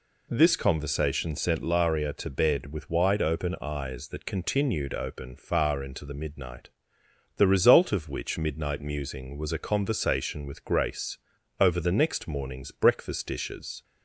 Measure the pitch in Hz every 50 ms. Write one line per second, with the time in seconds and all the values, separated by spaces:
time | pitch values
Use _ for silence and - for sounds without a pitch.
0 | _ _ _ _ _ _ 120 117 156 170 - - - 98 82 78 73 71 - -
1 | 76 71 67 - - 82 76 - - 90 82 69 65 82 85 87 87 82 80 78
2 | 76 73 73 - - 80 67 76 80 78 73 69 69 71 73 78 - - 82 85
3 | 90 95 101 104 87 78 82 - - 87 90 - - 73 76 71 67 67 65 62
4 | - - - 76 _ - 101 95 - - - 135 147 135 95 76 71 69 - 57
5 | 65 67 - - 65 64 62 - - - 87 82 78 76 73 69 67 67 69 -
6 | 73 69 69 71 78 76 76 73 65 64 62 62 - - _ _ _ _ _ _
7 | _ _ _ _ _ _ _ - 104 92 98 92 87 120 127 165 185 - - 87
8 | 73 73 69 62 58 - - - 78 80 69 73 76 73 73 - 71 73 73 71
9 | 69 - - 69 65 65 69 73 78 76 82 80 - - 107 104 101 98 110 -
10 | - 82 69 67 - - - 76 71 69 69 - _ - 87 80 65 60 - -
11 | - - - _ _ _ _ _ _ _ _ _ 98 92 82 87 80 87 90 113
12 | 151 160 - - - - 76 69 67 65 65 67 65 - - _ - 117 - -
13 | - - - - - - 67 65 - - 53 50 - - - - _ _ _ _